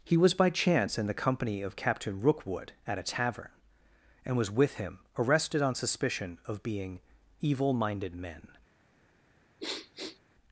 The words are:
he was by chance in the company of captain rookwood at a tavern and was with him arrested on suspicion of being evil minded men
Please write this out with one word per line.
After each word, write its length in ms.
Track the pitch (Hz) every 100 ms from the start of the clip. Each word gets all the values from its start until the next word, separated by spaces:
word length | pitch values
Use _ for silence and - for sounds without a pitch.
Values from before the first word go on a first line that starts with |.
he 140 | - 165
was 160 | 180
by 160 | - 185
chance 480 | 175 - 160 98 -
in 80 |
the 80 | 104
company 480 | 101 135 131 120 101
of 140 | 98
captain 440 | - - 110 - 98
rookwood 540 | 123 147 98 90 - - -
at 120 | 98
a 40 |
tavern 480 | 87 - 123 104 - _ _ _ _ _ _ _
and 100 | -
was 140 | 123 101
with 260 | 107 139
him 240 | - 92 92 _ -
arrested 440 | 117 156 - 156
on 140 | 139
suspicion 640 | 123 117 - 135 - 92 85 -
of 160 | 107
being 380 | 120 104 95 92 _ - _ _
evil 340 | 151 131 139
minded 420 | 127 107 101 95
men 420 | 87 87 80 - - _ _ _ _ _ _ _ _ _ _ - - - - - - _ _ _